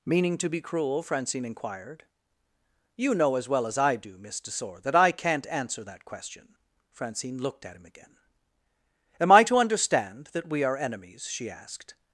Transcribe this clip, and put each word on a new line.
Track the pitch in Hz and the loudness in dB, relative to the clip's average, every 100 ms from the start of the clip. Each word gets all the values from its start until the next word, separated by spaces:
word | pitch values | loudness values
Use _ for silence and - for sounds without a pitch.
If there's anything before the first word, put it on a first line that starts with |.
"Meaning | - 175 180 175 | 2 2 2 0
to | 170 | -2
be | 165 | -4
cruel?" | - 165 143 143 | -4 -2 0 -2
Francine | 165 143 123 131 | -2 -4 -2 -6
inquired. | 120 110 113 95 95 156 _ _ _ _ _ _ _ _ _ | -8 -8 -8 -8 -12 -18 _ _ _ _ _ _ _ _ _
"You | - 269 | -4 0
know | 208 147 | 4 4
as | 131 120 | 2 0
well | 135 113 | 0 0
as | 120 | 2
I | 139 | 2
do, | 120 104 92 | 2 -6 -16
Miss | 104 - | -12 -12
de | - | -10
Sor, | - 110 90 | -10 -10 -8
that | 135 | 2
I | 165 180 | 6 4
can't | 175 170 151 - | 4 -2 -2 -2
answer | 156 120 - | -6 -4 -8
that | 101 92 | -10 -16
question." | - 98 - - - _ _ _ _ | -14 -12 -12 -16 -20 _ _ _ _
Francine | - 120 107 127 127 | -10 -8 -6 -8 -4
looked | 135 - | -6 -6
at | 92 90 | -16 -16
him | 85 | -20
again | - - _ _ _ _ _ _ _ _ _ _ _ | -20 -20 _ _ _ _ _ _ _ _ _ _ _
"Am | 175 | 10
I | 202 | 10
to | 226 247 | 10 4
understand | 226 214 - 143 98 110 147 | 2 0 2 0 0 -14 -8
that | 170 165 | -8 -4
we | 151 | 0
are | 135 135 | 0 0
enemies?" | 139 107 90 90 - | -4 -6 -12 -16 -12
she | - 113 | -8 -8
asked. | 85 - - - - _ | -10 -16 -18 -18 -20 _